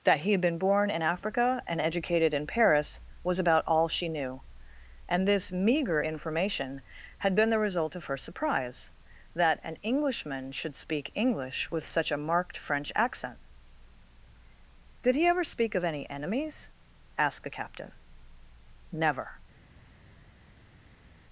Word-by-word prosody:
That 150 - +5
he 205 - 0
had 195 -3 +3
been 175 -2 +1
born 200 +3 +3
in 165 -5 -2
Africa 225 +9 0
and 170 - -3
educated 165 0 +1
in 145 +1 -2
Paris 155 -7 +3 0.2
was 180 0 0
about 165 -3 +4
all 165 0 +4
she 170 +1 +1
knew, 135 -4 -6 0.7
and 180 +2 +1
this 200 -2 +5
meager 195 - +2
information 155 -3 -3 0.4
had 195 -1 0
been 220 +2 +5
the 225 -1 +3
result 180 -5 -1
of 170 - -11
her 135 - -3
surprise 135 - -1 0.4
that 165 -2 +3
an 160 - -8
Englishman 210 - -2
should 145 +1 -3
speak 145 -2 -1
English 205 - -1
with 165 -2 -4
such 160 -2 +4
a 145 0 -3
marked 170 +3 -1
French 145 -1 -3
accent. - - 0 1.6
"Did 250 +1 +3
he 330 +5 +4
ever 350 +1 +3
speak 230 -9 -1
of 185 - 0
any 150 -5 -3
enemies?" 220 - -3 0.5
asked - - +3
the - - -9
captain. - - -10 1.0
"Never." - - -2
170 Hz, 140 wpm, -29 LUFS, 150-210 Hz, 1.6 s, That